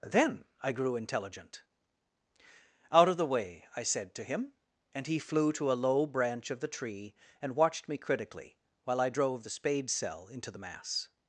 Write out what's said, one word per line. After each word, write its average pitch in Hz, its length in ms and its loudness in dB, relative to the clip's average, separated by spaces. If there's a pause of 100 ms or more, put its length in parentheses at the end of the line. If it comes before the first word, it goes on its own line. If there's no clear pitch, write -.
Then - 440 2 (180)
I 135 80 0
grew 127 240 0
intelligent. 101 680 -6 (1300)
"Out 170 160 10
of 180 100 2
the 170 80 2
way," 101 500 -2
I 123 80 -4
said 104 320 -4
to 117 80 -10
him, 196 300 -4 (400)
and 135 140 -8
he 156 120 0
flew 151 340 2
to 143 180 0
a - 20 4
low 131 320 4
branch 123 440 0
of 131 100 -4
the 151 80 -4
tree 104 460 -8 (280)
and 135 140 -4
watched 160 320 2
me 147 100 -4
critically, 117 600 -4 (260)
while 127 160 0
I 131 100 2
drove 127 340 0
the 107 60 -12
spade 143 400 -2
cell 87 380 -4
into 120 240 -10
the 98 80 -12
mass. - 520 -8 (180)